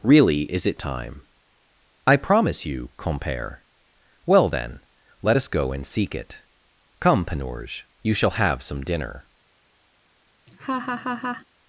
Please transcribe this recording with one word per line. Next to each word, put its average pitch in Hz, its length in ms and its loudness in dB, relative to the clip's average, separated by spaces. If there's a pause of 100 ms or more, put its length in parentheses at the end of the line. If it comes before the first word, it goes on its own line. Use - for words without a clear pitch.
"Really, 113 400 6
is 90 220 -4
it - 140 -2
time?" 65 460 -8 (840)
"I 139 120 6
promise 185 480 2
you, 65 320 -6
compère." 65 640 -6 (640)
"Well, 165 240 6
then, 60 320 -6 (400)
let 113 160 4
us 135 120 2
go 67 260 0
and 69 120 -6
seek - 300 -2
it. - 260 -10 (600)
Come, 139 220 4
Panurge, 62 640 -8 (160)
you 110 140 2
shall 107 260 0
have 80 220 2
some 71 200 -4
dinner." 69 460 -6 (2500)